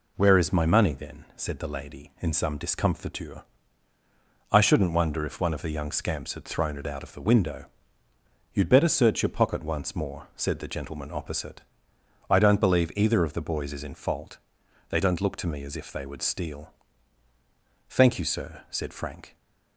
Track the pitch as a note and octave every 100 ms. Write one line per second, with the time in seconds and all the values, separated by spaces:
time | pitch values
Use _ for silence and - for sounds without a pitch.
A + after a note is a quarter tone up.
0 | _ - G2+ F#2+ E2 F2+ E2 G#2 G2 C#2
1 | D2 C#2+ - - - D2+ D2+ C#2+ C#2+ C#2
2 | C#2+ _ F2 D2+ D#2+ D2 - - F#2+ E2+
3 | D#2+ - D2+ D2 - _ _ _ _ _
4 | _ _ _ _ _ G#2+ - C#3+ F#2 E2
5 | E2 D2+ D2+ - F2 D#2 E2+ D2+ D2+ -
6 | - D2+ C#2 D#2 - - D#2 C#2+ C#2+ C#2+
7 | - - D#2 A#2 E2 C#2 - _ _ _
8 | _ _ _ _ _ - F2+ C3 D#3+ -
9 | A#2 - G2+ - A#2 D#2 D#2 D#2 D#2 E2+
10 | C#2+ C#2+ - - - E2+ - E2 D2 D2
11 | C#2+ D#2+ - E2+ D#2 - _ _ _ _
12 | _ _ _ F#2+ G#2 G2+ F#2+ F2+ E2+ G2+
13 | G#2+ G#2+ D#2+ D#2 D2+ D#2 C#2+ C#2+ D2 D2
14 | - D2 D#2 - _ _ _ _ _ E2+
15 | F#2 F2 G2 - F2+ D2 C#2+ D2+ - D2+
16 | C#2 C#2 - - E2 C#2+ D2+ _ _ _
17 | _ _ _ _ _ _ _ _ _ -
18 | C3 - D#2+ - C#2+ D2+ - - D#2 -
19 | D2 D#2 - _ _ _ _